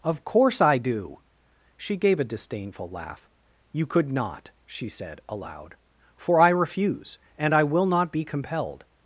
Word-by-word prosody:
"Of 165 -1 -3
course 250 +2 +3
I 150 -2 +7
do!" 120 -6 -5 0.6
She 205 - -5
gave 190 0 +3
a - - +2
disdainful 105 -6 -6
laugh: 85 -3 -13 0.4
"You 160 +2 -2
could 160 -1 0
not," 130 -5 -5
she - - -9
said, - - -5
aloud. - - -12 0.4
"For 175 -2 +2
I 170 +1 +10
refuse 175 +3 -1 0.2
and 155 +1 +1
I 155 0 +6
will 165 +5 +2
not 175 -2 +1
be 155 0 -2
compelled." 150 +2 -6
155 Hz, 160 wpm, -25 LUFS, 130-175 Hz, 0.6 s, I